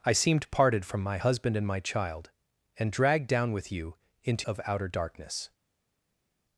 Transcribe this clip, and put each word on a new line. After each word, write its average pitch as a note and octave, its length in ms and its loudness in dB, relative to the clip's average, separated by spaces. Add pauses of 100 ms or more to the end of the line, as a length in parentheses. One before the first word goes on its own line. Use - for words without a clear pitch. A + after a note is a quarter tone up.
I A#2+ 100 4
seemed D#3 360 2
parted A#2+ 340 4
from G2+ 180 -4
my G2 160 -2
husband A#2+ 400 0
and G#2 100 0
my F#2+ 140 -2
child, E2+ 500 -4 (460)
and A2 140 0
dragged C3+ 360 2
down A#2+ 240 2
with G2+ 180 -4
you E2+ 260 -6 (280)
into A#2+ 240 -2
of G#2+ 240 -4
outer G2+ 240 -2
darkness. - 600 -6 (1080)